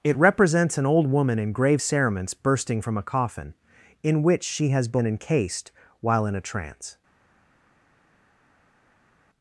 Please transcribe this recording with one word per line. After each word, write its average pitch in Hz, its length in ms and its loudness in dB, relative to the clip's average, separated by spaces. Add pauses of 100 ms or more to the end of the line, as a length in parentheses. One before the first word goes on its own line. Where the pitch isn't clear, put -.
It 143 140 0
represents 170 600 4
an 135 80 0
old 151 220 4
woman 131 300 2
in 107 140 -2
grave 131 300 2
cerements 113 560 -2
bursting 127 480 -2
from 110 160 -4
a 98 60 -4
coffin, 107 520 -6 (480)
in 156 200 2
which 170 200 2
she - 280 -2
has 131 180 0
been 117 180 0
encased 107 640 -2 (300)
while 113 260 0
in 101 80 -2
a 95 60 -4
trance. - 560 -12 (2500)